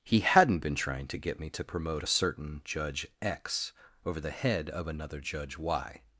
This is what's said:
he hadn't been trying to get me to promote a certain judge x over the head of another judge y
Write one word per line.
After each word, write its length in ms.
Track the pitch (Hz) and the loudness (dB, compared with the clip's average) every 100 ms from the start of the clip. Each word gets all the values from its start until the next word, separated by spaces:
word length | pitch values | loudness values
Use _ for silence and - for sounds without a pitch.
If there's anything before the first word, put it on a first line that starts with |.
he 160 | - 110 | 4 4
hadn't 400 | - 190 170 87 | 8 8 8 4
been 180 | 76 71 | 2 -2
trying 320 | - 67 67 | -2 -4 -6
to 100 | 69 | -4
get 220 | 82 67 | -4 -4
me 100 | 78 | -8
to 120 | - | -6
promote 400 | - 87 80 78 | -4 -4 -2 -2
a 60 | - | 2
certain 560 | - 90 - 76 76 | 2 2 0 -8 -8
judge 440 | - 78 76 71 - _ | -6 -4 -4 -4 -10 _
x 500 | 104 85 - - - _ - _ | -4 -4 -4 -4 -4 _ -20 _
over 160 | 92 80 | -6 -4
the 100 | 76 | -6
head 400 | - 131 98 76 | 0 0 0 -2
of 180 | 92 80 | -6 -4
another 320 | 78 78 76 | -6 -6 -6
judge 380 | 69 76 71 80 | -6 -6 -6 -4
y 440 | 80 76 57 - - | -2 0 -2 -14 -20